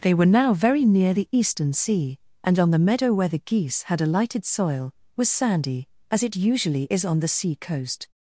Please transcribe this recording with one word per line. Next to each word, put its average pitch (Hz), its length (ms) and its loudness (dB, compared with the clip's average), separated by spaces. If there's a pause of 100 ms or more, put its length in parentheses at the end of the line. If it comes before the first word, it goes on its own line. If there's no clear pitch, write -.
They 185 140 2
were 175 100 4
now 233 280 4
very 240 300 2
near 190 300 4
the 196 180 -2
Eastern 170 420 0
sea; 143 440 -2 (260)
and 180 140 2
on 175 140 4
the 160 80 4
meadow 226 340 2
where 190 140 0
the 160 100 -4
geese 160 460 -4
had 165 180 -2
alighted 185 440 -2
soil 139 460 -4 (240)
was 240 140 -2
sandy, 139 580 -2 (220)
as 214 140 -2
it 233 120 -6
usually 180 540 -2
is 190 140 -2
on 165 160 0
the 156 80 -2
sea 156 280 -4
coast. - 520 -8 (220)